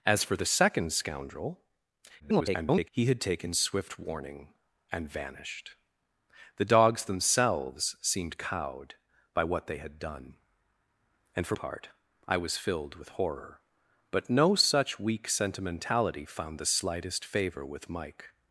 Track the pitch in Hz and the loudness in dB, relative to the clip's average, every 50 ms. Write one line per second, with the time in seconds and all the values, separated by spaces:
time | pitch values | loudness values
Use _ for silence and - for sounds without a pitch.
0 | _ 107 107 98 - - 98 87 92 - - - 180 208 - - 85 80 - - | _ 4 4 4 4 0 0 0 0 0 4 4 4 4 4 0 -2 0 -2 -2
1 | - - 76 69 69 - - 73 90 139 180 _ _ _ _ _ _ _ _ _ | -2 -4 -6 -6 -8 -10 -10 -8 -8 -8 -8 _ _ _ _ _ _ _ _ _
2 | _ - - - - - 220 175 80 101 - - 82 - 151 196 - - _ - | _ -20 -20 -20 -2 2 2 2 2 2 0 0 2 4 4 4 2 0 _ 2
3 | 117 131 131 117 - 98 90 - - 85 87 - - - - 98 95 - - - | 2 2 2 2 2 -2 -2 -2 -2 -2 0 0 0 2 0 -2 -2 -4 -12 -10
4 | 87 87 82 76 69 69 71 71 71 76 _ _ _ _ _ _ _ _ - 90 | -8 -6 -6 -6 -8 -10 -12 -14 -16 -18 _ _ _ _ _ _ _ _ -6 -6
5 | 80 73 - 80 71 67 67 71 73 - - - - - - _ _ _ _ _ | -6 -6 -6 -8 -8 -8 -10 -12 -12 -12 -12 -12 -12 -16 -20 _ _ _ _ _
6 | _ _ _ _ _ _ _ - - - _ - 101 104 120 113 113 113 113 - | _ _ _ _ _ _ _ -20 -20 -20 _ -2 4 8 10 10 10 8 6 2
7 | - - 98 92 - - - 127 123 117 92 76 65 65 64 - - - - _ | -4 -4 -2 0 2 2 4 4 4 4 2 0 -2 -6 -6 -4 -4 -4 -4 _
8 | - - - 98 87 82 - - - - 98 87 76 69 65 67 69 - - _ | -4 -2 -2 0 -2 -4 -6 -6 -6 -4 -4 -4 -4 -4 -8 -10 -14 -16 -20 _
9 | _ _ _ _ _ _ _ 87 82 82 90 80 - - 80 71 76 76 73 78 | _ _ _ _ _ _ _ 0 0 0 -2 -4 -4 -6 -8 -8 -8 -14 -12 -10
10 | 82 80 76 69 65 65 65 _ _ _ _ _ _ _ _ _ _ _ _ _ | -10 -10 -8 -10 -14 -18 -20 _ _ _ _ _ _ _ _ _ _ _ _ _
11 | _ _ _ _ _ _ _ - 87 - - - - 71 - - - - - _ | _ _ _ _ _ _ _ -4 -2 -2 -4 -4 -4 -8 -8 -8 -12 -20 -20 _
12 | _ _ _ _ _ - 95 90 87 80 - - - 107 90 80 73 69 - 80 | _ _ _ _ _ 0 0 0 2 -2 -4 -2 -2 -2 -2 -2 -4 -6 -10 -14
13 | 73 - - - 95 82 71 67 62 - - _ _ _ _ _ _ _ _ _ | -16 -12 -2 -2 -2 -2 -2 -6 -10 -16 -18 _ _ _ _ _ _ _ _ _
14 | _ _ - 95 - - 123 135 151 180 208 190 - - - 143 135 - - - | _ _ -2 -2 0 2 4 6 6 6 6 4 4 4 4 2 2 0 -4 -2
15 | 101 110 113 107 - - - - 104 98 95 - 98 90 85 82 - - 113 120 | -2 -2 -2 -2 -2 -4 0 0 0 0 0 -2 -4 -4 -4 -4 -2 0 2 2
16 | 113 87 - - 73 - - - 80 80 78 76 78 - - - - 95 85 87 | 2 2 0 -4 -12 -10 -8 -8 -8 -6 -8 -4 -2 0 0 0 0 -2 -4 -2
17 | 85 92 - - - - - 107 98 90 - 71 69 69 73 73 - - 87 85 | -4 -6 -6 -6 -8 -2 0 0 0 0 -2 -6 -10 -8 -10 -10 -10 -8 -8 -8
18 | 78 71 - - - - _ _ _ _ | -8 -10 -12 -16 -20 -20 _ _ _ _